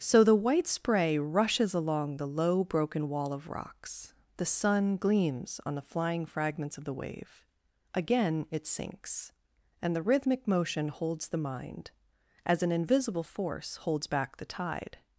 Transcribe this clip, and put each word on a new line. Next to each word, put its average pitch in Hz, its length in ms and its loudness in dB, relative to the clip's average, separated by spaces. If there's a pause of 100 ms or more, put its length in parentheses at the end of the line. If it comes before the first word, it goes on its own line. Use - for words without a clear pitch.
"So 226 200 8
the 220 120 8
white 254 300 2
spray 165 540 2
rushes 190 560 2
along 151 420 0
the 147 80 -4
low 165 380 2
broken 156 440 0
wall 143 260 -2
of 143 160 -10
rocks, - 640 -12 (240)
the 175 100 -2
sun 202 500 2
gleams 180 680 0
on 143 120 -4
the 143 120 -8
flying 165 380 -2
fragments 151 500 -4
of 147 100 -14
the 143 80 -4
wave, - 520 -10 (480)
again 175 560 0
it 156 160 -6
sinks, - 680 -6 (480)
and 170 120 0
the 165 80 -2
rhythmic 262 460 2
motion 165 400 0
holds 160 400 -4
the 160 160 -2
mind, 135 460 -8 (560)
as 175 160 2
an 175 100 2
invisible 175 520 2
force - 520 -6
holds 151 300 -2
back - 320 -4
the 156 80 -10
tide. - 540 -8 (180)